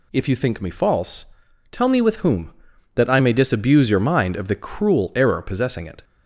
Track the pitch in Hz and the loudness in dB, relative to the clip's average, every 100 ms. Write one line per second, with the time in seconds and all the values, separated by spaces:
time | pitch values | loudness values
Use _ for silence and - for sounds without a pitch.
0 | _ 131 135 127 131 110 92 - 208 117 | _ -4 -2 -2 -2 -4 -8 -2 0 0
1 | 92 - - - _ _ _ - 254 254 | -4 -10 -14 -20 _ _ _ -2 0 2
2 | 226 220 175 98 82 - - _ _ - | 2 0 -2 -2 -6 -18 -20 _ _ -2
3 | 120 131 127 113 131 110 113 147 120 101 | 2 4 4 2 2 0 4 4 4 2
4 | 117 170 92 87 95 101 - - 208 151 | 2 0 -2 -4 -6 -8 -8 -4 0 2
5 | 90 - 131 85 - 95 123 - 80 - | 0 2 2 0 -6 -4 -4 -6 -12 -16
6 | _ _ | _ _